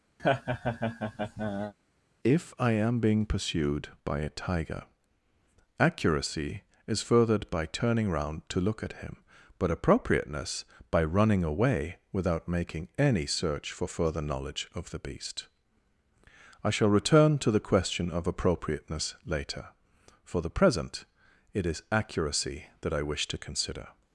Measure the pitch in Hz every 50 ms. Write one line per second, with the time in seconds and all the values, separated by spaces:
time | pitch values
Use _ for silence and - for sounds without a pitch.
0 | _ _ _ _ - 147 131 127 - - 123 - - 123 113 - 120 113 117 -
1 | 113 107 - - 104 104 - - 107 107 101 101 104 104 101 _ _ _ _ _
2 | _ _ _ _ _ 113 139 175 - - - - 127 120 113 107 107 117 123 120
3 | 113 110 107 107 107 - - 101 - - - 87 73 71 73 73 - - - _
4 | _ - 76 73 78 71 _ - - - 90 82 76 - - - - _ _ _
5 | _ _ _ _ _ _ _ _ _ _ _ _ _ _ _ - 120 165 - -
6 | - 95 78 71 69 - - 85 76 71 - 104 _ _ _ _ _ - 113 101
7 | - - 120 120 117 110 110 101 - _ - 82 80 - - - 120 120 117 113
8 | 110 101 85 73 73 73 78 85 - _ - 95 90 107 - - - 90 - -
9 | - - - - _ _ - - - _ - _ 98 82 82 - - 151 196 -
10 | - - 90 64 - 64 71 71 71 - - - - _ - - - _ - 85
11 | 82 78 85 101 107 110 104 95 87 78 76 85 113 139 120 73 76 82 - _
12 | _ _ - 98 87 92 82 82 - - 87 87 85 - - 80 80 - _ -
13 | 143 147 120 87 73 - - - - 80 73 71 - - - - 87 80 - -
14 | 85 80 73 82 76 73 69 65 67 69 71 - - - - 87 82 - - 73
15 | - 69 64 - - - - - - _ _ _ _ _ _ _ _ _ _ _
16 | _ _ _ _ _ - - - - - - _ - 107 101 - 113 104 101 101
17 | - - 160 151 151 156 151 135 - 131 107 104 - - 110 98 87 - - -
18 | 87 87 78 87 85 90 87 - - 92 85 - - - 76 69 _ - 82 73
19 | - - - - _ - 80 73 71 - - 67 57 - _ _ _ _ _ _
20 | _ - _ _ _ - - 90 80 82 _ - 196 185 123 85 67 65 - -
21 | - _ _ _ _ _ _ _ _ _ _ 107 85 87 78 - _ _ 110 110
22 | 104 - - - 80 73 69 - - - 69 - - - _ _ - 87 80 73
23 | 73 73 73 - - - - 95 - - - - - - 73 67 - - - _
24 | _ _